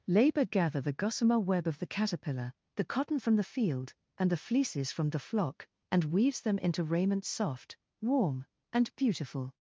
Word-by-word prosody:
Labor 260 - +5
gather 165 - +1
the 145 +2 -2
gossamer 230 - +3
web 185 -4 +1
of 155 -2 -2
the - - -3
caterpillar, 155 -12 -3 0.2
the 200 - 0
cotton 280 - -1
from 225 -2 +3
the 210 - +3
field, 150 - -2 0.2
and 185 -1 +3
the 175 - +2
fleeces 180 - 0
from 155 -2 -1
the 155 - -2
flock, 185 - -3 0.2
and 180 -3 +4
weaves 220 - +2
them 210 -3 +1
into 175 -2 0
raiment 185 +5 +1
soft, 145 - -4 0.2
warm, 210 - +1 0.3
and 240 0 +2
beautiful. 145 - -2
185 Hz, 175 wpm, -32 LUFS, 150-225 Hz, 0.3 s, Labor